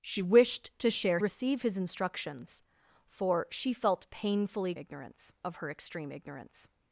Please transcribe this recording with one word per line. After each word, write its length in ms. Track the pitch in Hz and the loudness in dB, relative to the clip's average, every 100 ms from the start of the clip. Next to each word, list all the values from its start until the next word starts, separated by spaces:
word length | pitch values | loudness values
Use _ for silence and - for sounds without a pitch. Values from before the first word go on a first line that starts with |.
She 220 | - - | -2 -2
wished 480 | 180 233 247 - - _ | 6 8 8 2 -2 _
to 100 | 233 | 2
share 300 | - 196 175 | 4 4 2
receive 400 | 202 - 254 269 | 2 0 0 0
his 160 | 233 190 | 0 -2
instructions; 840 | 180 - 185 - 226 135 170 - _ _ _ _ _ | -4 -2 -4 -4 -8 -10 -14 -14 _ _ _ _ _
for 400 | - 185 170 170 | -4 0 0 0
she 240 | - 262 | -2 -2
felt 340 | 240 214 185 - | 0 0 0 -4
painfully 680 | - 208 202 202 214 185 | -6 -2 0 0 -2 -4
ignorance 600 | 175 143 147 127 - - _ | -6 -10 -14 -14 -10 -10 _
of 120 | - - | -12 -8
her 140 | 156 | -10
extreme 400 | 151 - 175 147 | -6 -6 -6 -10
ignorance. 600 | 139 147 139 - - - _ _ | -12 -14 -16 -12 -10 -10 _ _